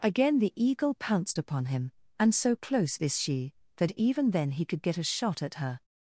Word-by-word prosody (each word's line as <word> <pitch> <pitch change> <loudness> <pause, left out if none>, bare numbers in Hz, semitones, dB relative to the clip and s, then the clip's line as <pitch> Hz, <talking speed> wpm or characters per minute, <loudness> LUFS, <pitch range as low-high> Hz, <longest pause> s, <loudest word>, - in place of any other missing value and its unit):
Again 265 +7 +4
the 205 -5 +2
eagle 270 +4 +1
pounced 190 -5 -1
upon 140 -5 -3
him; 130 -1 -3 0.3
and 220 0 +6
so 240 +1 +3
close 215 - -1
is 150 -4 0
she, 135 -2 -2 0.2
that 175 0 +1
even 260 +3 +2
then 155 -8 0
he 165 +5 -2
could 165 -2 -5
get 175 -1 -1
a 170 - -2
shot 200 - -1
at 145 - -5
her. 130 -5 -5
175 Hz, 210 wpm, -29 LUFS, 145-235 Hz, 0.3 s, and